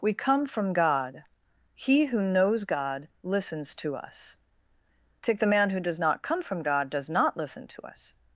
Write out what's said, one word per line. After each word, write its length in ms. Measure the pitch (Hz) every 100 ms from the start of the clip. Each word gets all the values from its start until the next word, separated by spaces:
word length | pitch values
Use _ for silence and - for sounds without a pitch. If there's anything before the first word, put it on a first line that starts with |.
We 140 | 214
come 320 | 208 - 277 285
from 260 | - 196
God. 500 | 175 165 139 131 143 - _ _ _ _
He 300 | - - 277
who 160 | 285 233
knows 440 | 190 185 190 226
God 420 | 202 147 139 139 147 _
listens 540 | 185 196 185 156 143
to 200 | - 156
us; 400 | 131 - - - - _ _ _ _ _ _ _ _
take 160 | - 214
the 80 |
man 240 | 208 208 202
who 100 | 190
does 200 | 175 165
not 240 | 160 -
come 180 | - 359
from 220 | - 180
God 260 | 147 143 139
does 180 | 147 135
not 280 | 165 277 -
listen 300 | 147 - 139
to 160 | -
us. 320 | - - - - _